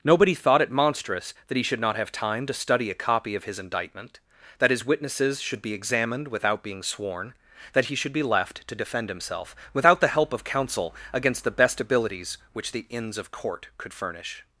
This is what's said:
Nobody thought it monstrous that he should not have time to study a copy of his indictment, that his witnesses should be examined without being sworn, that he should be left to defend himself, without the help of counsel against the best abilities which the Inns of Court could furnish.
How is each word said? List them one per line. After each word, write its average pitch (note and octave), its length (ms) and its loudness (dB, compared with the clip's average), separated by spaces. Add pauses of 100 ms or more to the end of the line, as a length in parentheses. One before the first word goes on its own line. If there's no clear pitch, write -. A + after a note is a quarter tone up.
Nobody F3 300 6
thought D3 300 4
it A#2 80 -2
monstrous C3+ 640 0 (120)
that B2+ 100 -2
he B2+ 60 2
should A#2+ 160 0
not A2 160 2
have A2 160 -4
time A2+ 360 -2
to C3+ 60 -4
study B2 360 0
a F#2 60 -4
copy A2+ 400 0
of G2 80 -4
his G2 160 -8
indictment, F#2+ 600 -8 (380)
that B2+ 140 4
his A2+ 140 0
witnesses C#3 540 0
should - 220 -6
be G#2+ 120 -4
examined A#2 560 -2
without G#2+ 340 0
being F#2+ 180 -8
sworn, G2 540 -6 (380)
that C3 120 4
he C#3+ 100 -6
should C#3 180 -4
be D3+ 100 0
left G#2 440 0
to - 80 -10
defend A2+ 340 -4
himself, F2+ 460 -8 (200)
without E3 260 8
the D#3+ 60 6
help D3+ 260 2
of A#2 100 -6
counsel A2+ 520 -2 (180)
against B2+ 300 0
the A#2 80 0
best - 280 6
abilities G#2+ 600 -2 (140)
which - 180 -6
the A#2 180 -6
Inns A2+ 300 -6
of G2 100 -10
Court - 380 -8 (100)
could - 160 -12
furnish. F2 500 -8 (160)